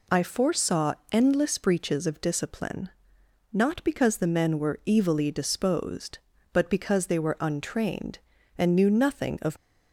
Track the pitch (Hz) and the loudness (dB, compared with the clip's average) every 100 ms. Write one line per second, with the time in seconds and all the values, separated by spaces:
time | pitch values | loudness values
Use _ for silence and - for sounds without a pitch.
0 | _ 180 175 - 269 349 - 165 151 - | _ 0 0 0 0 0 0 0 0 -4
1 | - 220 262 277 294 - - 175 - 143 | -2 2 4 4 0 0 0 0 0 -2
2 | 165 151 175 170 151 - - - 185 _ | -2 -2 -4 -4 -6 -8 -8 -8 -10 _
3 | _ _ _ _ _ 202 254 349 - - | _ _ _ _ _ 0 0 0 -4 2
4 | 240 - 175 165 165 156 147 143 - 214 | 2 2 0 2 0 0 -2 -4 0 2
5 | 180 151 147 143 139 - 190 165 - - | 2 0 -2 -4 -6 -2 0 0 -4 -10
6 | - - _ _ _ 175 175 190 - 196 | -12 -18 _ _ _ 0 2 -2 0 -2
7 | 175 170 156 - 160 147 - 226 214 - | 0 -2 -2 -2 -4 -4 -6 -4 -4 -4
8 | - - _ _ _ - 175 175 196 214 | -10 -12 _ _ _ -2 2 4 4 4
9 | 277 - 131 - 156 - _ _ _ | 2 0 -6 -2 -4 -6 _ _ _